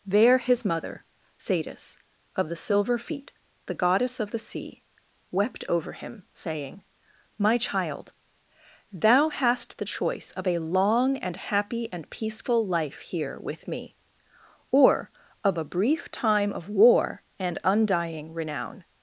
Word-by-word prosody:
There 220 Hz, +6 st, +6 dB
his 245 Hz, -1 st, +2 dB
mother, 165 Hz, -4 st, -3 dB, 0.3 s
Thetis, -, -, -2 dB, 0.4 s
of -, -, -1 dB
the 170 Hz, -, -4 dB
silver 205 Hz, +6 st, +2 dB
feet, 280 Hz, +4 st, -9 dB, 0.3 s
the -, -, -4 dB
goddess 200 Hz, +8 st, +2 dB
of 210 Hz, -2 st, -3 dB
the 230 Hz, -, -2 dB
sea, 220 Hz, -, -2 dB, 0.5 s
wept 200 Hz, +6 st, -1 dB
over 170 Hz, -2 st, 0 dB
him, 215 Hz, -6 st, -12 dB
saying, 155 Hz, +3 st, -5 dB, 0.5 s
"My 215 Hz, +3 st, +3 dB
child, 240 Hz, -, -2 dB, 0.8 s
thou 235 Hz, -, +5 dB
hast 245 Hz, -4 st, +1 dB
the -, -, -4 dB
choice -, -, -2 dB
of 185 Hz, 0 st, -6 dB
a 175 Hz, -1 st, +2 dB
long 205 Hz, +11 st, +2 dB
and 180 Hz, -8 st, -5 dB
happy 205 Hz, +3 st, -2 dB
and 170 Hz, -4 st, -8 dB
peaceful 225 Hz, +1 st, 0 dB
life 165 Hz, -6 st, -2 dB
here -, -, -5 dB
with -, -, -8 dB
me, -, -, -7 dB, 0.7 s
or 270 Hz, 0 st, +5 dB, 0.3 s
of 195 Hz, -4 st, +2 dB
a 160 Hz, -, -2 dB
brief 225 Hz, -, 0 dB
time 210 Hz, -3 st, +1 dB
of 175 Hz, -, -9 dB
war 475 Hz, -, +5 dB
and 180 Hz, -3 st, -3 dB
undying 170 Hz, -6 st, +1 dB
renown. 155 Hz, -3 st, -6 dB
205 Hz, 140 wpm, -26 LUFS, 175-240 Hz, 0.8 s, There